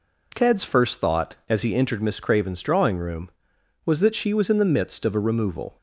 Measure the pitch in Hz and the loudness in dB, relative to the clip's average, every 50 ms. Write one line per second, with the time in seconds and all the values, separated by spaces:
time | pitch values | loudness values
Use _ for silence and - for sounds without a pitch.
0 | _ _ _ _ _ _ - - 240 240 233 190 - - - 127 123 - - - | _ _ _ _ _ _ -2 0 2 2 2 0 -2 0 2 2 2 2 -2 -2
1 | - 85 80 82 80 - - _ _ _ 110 101 - 117 95 120 131 - 117 98 | 0 0 2 0 -2 -4 -8 _ _ _ -2 0 0 0 2 0 0 0 0 -2
2 | 107 107 101 - - - 113 107 95 95 92 - - - 160 196 180 120 95 87 | -2 -2 -4 -4 -2 0 0 2 2 -2 -6 -6 -2 -2 0 2 2 0 0 -2
3 | 87 85 82 80 90 - _ _ _ _ _ _ _ _ _ _ _ 170 160 147 | -4 -6 -6 -8 -10 -12 _ _ _ _ _ _ _ _ _ _ _ -2 0 2
4 | 190 220 220 - - 208 208 214 196 - 214 208 208 190 147 110 92 - - - | 2 2 2 0 -4 -2 0 0 0 2 2 2 2 2 2 0 0 -2 -6 -4
5 | - 110 98 107 104 113 113 113 110 98 80 71 55 50 _ _ | -4 -2 0 0 0 0 0 0 -2 -2 -4 -6 -10 -10 _ _